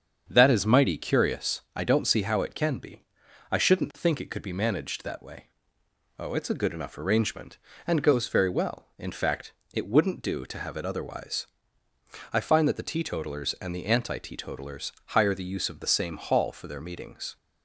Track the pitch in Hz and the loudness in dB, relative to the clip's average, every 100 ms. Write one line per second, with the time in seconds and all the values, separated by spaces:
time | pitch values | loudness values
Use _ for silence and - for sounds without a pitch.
0 | _ _ - 92 135 113 101 123 120 78 | _ _ 4 8 8 8 6 6 6 0
1 | - 131 85 64 - - _ - 92 143 | 2 2 2 0 -6 -8 _ -6 2 2
2 | 151 107 98 107 85 - 151 110 - - | 4 0 2 0 -2 -2 -2 -2 -8 -16
3 | _ _ _ - - 190 - 190 160 - | _ _ _ -20 -2 0 4 4 2 0
4 | 170 151 - - - 90 113 90 67 - | 0 0 -4 -6 -4 0 0 0 -4 -8
5 | - - 65 78 _ _ _ _ _ _ | -8 -10 -12 -16 _ _ _ _ _ _
6 | _ - 80 120 - 170 101 82 73 - | _ -10 -4 -4 -4 -2 -2 -2 -8 -4
7 | 82 110 110 - - - _ - - 170 | 2 2 2 -6 -16 -18 _ -10 -2 2
8 | 151 127 - 107 92 107 185 - _ - | 4 2 2 2 2 0 -4 -6 _ -10
9 | 92 - 78 73 - _ _ 113 98 127 | -8 -2 -2 -2 -8 _ _ -6 4 4
10 | 180 139 104 76 65 - 80 76 87 92 | 4 -4 -4 -4 -6 -8 -8 -6 -4 -4
11 | 71 - - - - _ _ _ _ _ | -6 -10 -8 -8 -8 _ _ _ _ _
12 | _ - - 110 - 156 151 - - 165 | _ -18 -4 -4 4 4 4 0 -4 -4
13 | 160 85 78 73 71 - 92 90 98 120 | -4 -4 -4 -6 -6 -6 -6 -6 0 0
14 | - 67 - - - 67 69 71 - _ | 0 -8 -8 -12 -10 -10 -10 -10 -12 _
15 | - 113 104 95 92 95 - 80 - - | 0 2 2 0 -4 -4 -6 -6 -2 -2
16 | 87 82 - 131 67 - 78 73 85 90 | -2 -6 0 0 0 -6 -10 -8 -8 -10
17 | 57 - - - _ _ | -12 -12 -14 -14 _ _